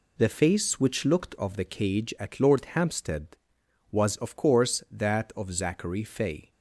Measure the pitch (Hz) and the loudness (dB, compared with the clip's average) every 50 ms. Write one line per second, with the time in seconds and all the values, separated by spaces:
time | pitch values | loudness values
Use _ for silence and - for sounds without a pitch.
0 | _ _ _ - 113 110 - - 151 160 196 208 - - - - 131 131 - - | _ _ _ 0 0 0 4 4 4 4 4 2 0 -2 0 2 0 0 0 0
1 | - 139 160 180 - - - - 107 98 95 98 92 - - - 110 98 95 107 | 0 2 2 2 0 -8 -8 -6 -6 -4 -4 -6 -6 -6 -2 -2 0 0 0 0
2 | 110 110 - - 104 - - - 131 139 143 131 - - - 165 175 156 - - | -2 -4 -8 -10 -10 -10 -2 2 4 4 4 4 2 -4 -2 -2 -2 -2 -4 -6
3 | _ - 80 76 76 - - _ _ _ _ _ _ _ _ _ _ _ - 104 | _ -6 -6 -6 -8 -12 -20 _ _ _ _ _ _ _ _ _ _ _ 0 2
4 | 104 104 - - 120 - - - - 156 127 117 123 - - - - _ - 104 | 2 2 0 -4 -10 -12 -8 0 2 4 4 4 4 2 -2 -6 -8 _ -6 -4
5 | 110 104 107 110 110 - - - 104 95 90 87 92 87 85 - - 87 90 104 | -2 0 0 0 -2 -4 -8 -10 -8 -6 -4 -4 -4 -4 -6 -6 -8 -6 -4 -4
6 | 107 - - - 113 92 76 - - _ _ _ | -6 -8 -6 -4 -4 -4 -4 -8 -14 _ _ _